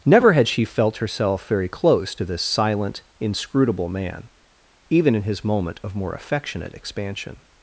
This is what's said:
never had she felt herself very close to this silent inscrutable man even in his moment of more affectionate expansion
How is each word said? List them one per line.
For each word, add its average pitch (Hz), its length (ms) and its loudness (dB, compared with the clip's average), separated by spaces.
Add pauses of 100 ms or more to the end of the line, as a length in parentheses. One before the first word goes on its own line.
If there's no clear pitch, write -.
never 220 280 8
had 135 140 4
she - 180 0
felt 110 320 0
herself 101 500 -2
very 95 220 0
close 110 460 2
to 101 120 -6
this 87 180 -6
silent 104 600 -2 (160)
inscrutable 107 720 0
man 92 420 -8 (600)
even 156 240 4
in 104 80 0
his 101 200 -4
moment 101 400 -2
of 95 120 -8
more 95 180 -4
affectionate - 600 -6
expansion - 680 -10 (220)